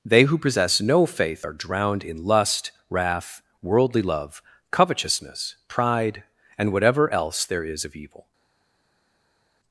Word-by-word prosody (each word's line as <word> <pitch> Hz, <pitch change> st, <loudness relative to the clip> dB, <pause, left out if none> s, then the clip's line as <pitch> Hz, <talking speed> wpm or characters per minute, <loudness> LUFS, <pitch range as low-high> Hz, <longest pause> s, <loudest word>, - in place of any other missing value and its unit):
They 115 Hz, +2 st, +8 dB
who 160 Hz, +5 st, +2 dB
possess 110 Hz, -11 st, +2 dB
no 170 Hz, +11 st, +5 dB
faith 80 Hz, -, -3 dB
are -, -, -8 dB
drowned 100 Hz, +1 st, -3 dB
in 80 Hz, +1 st, -11 dB
lust, 105 Hz, 0 st, +2 dB, 0.2 s
wrath, 90 Hz, -1 st, -3 dB, 0.2 s
worldly 125 Hz, -2 st, +2 dB
love, 75 Hz, -7 st, -5 dB, 0.3 s
covetousness, -, -, 0 dB
pride, 115 Hz, -4 st, -1 dB, 0.3 s
and 105 Hz, 0 st, -1 dB
whatever 120 Hz, +10 st, +3 dB
else -, -, -1 dB
there 85 Hz, -3 st, -4 dB
is 80 Hz, -1 st, -6 dB
of -, -, -13 dB
evil. 75 Hz, -2 st, -18 dB
100 Hz, 130 wpm, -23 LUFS, 85-120 Hz, 0.3 s, They